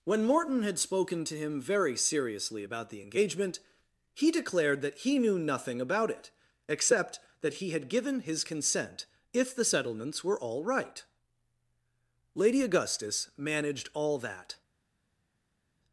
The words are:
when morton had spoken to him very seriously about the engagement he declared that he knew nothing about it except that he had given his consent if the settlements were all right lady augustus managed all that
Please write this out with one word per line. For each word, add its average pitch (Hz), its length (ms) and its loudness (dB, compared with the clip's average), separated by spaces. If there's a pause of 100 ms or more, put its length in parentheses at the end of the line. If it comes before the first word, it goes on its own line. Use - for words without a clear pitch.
when 220 220 2
morton 269 380 4
had 202 160 0
spoken 180 460 0
to 156 120 -6
him 151 240 -4
very 165 340 2
seriously 110 680 -2
about 110 260 -8
the 104 140 -12
engagement 175 580 0 (560)
he 311 160 4
declared 160 500 2
that 139 180 -4
he 277 180 2
knew 214 220 4
nothing 131 420 -2
about 185 300 0
it - 200 -10 (360)
except 170 540 2 (200)
that 151 140 -2
he 190 160 -6
had 147 180 -4
given 247 320 0
his 156 220 -4
consent 151 640 -2 (300)
if 254 200 2
the 233 100 0
settlements 120 600 -2
were 190 160 0
all 123 240 -4
right 226 400 -2 (1300)
lady 240 280 4
augustus 143 760 0
managed 147 560 -4
all 151 260 0
that 101 380 -10 (1400)